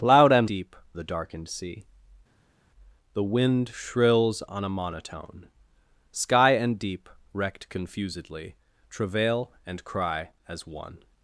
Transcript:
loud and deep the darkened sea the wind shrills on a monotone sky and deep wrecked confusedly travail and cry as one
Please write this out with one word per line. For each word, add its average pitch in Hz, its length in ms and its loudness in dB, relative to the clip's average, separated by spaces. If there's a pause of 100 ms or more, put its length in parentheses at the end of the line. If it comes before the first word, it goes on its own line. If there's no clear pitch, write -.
loud 139 280 8
and 120 180 6
deep 98 300 -6 (200)
the 82 100 -8
darkened 82 460 -8
sea 90 360 -12 (1300)
the 104 80 -2
wind 123 480 0
shrills 113 720 2
on 98 200 -8
a 98 60 -4
monotone 85 760 -8 (640)
sky 131 400 4
and 120 280 2
deep 95 300 -6 (240)
wrecked 98 380 -6
confusedly 87 840 -8 (360)
travail 110 600 -2 (140)
and 90 200 -10
cry 82 480 -4 (140)
as 85 200 -12
one 76 320 -14 (240)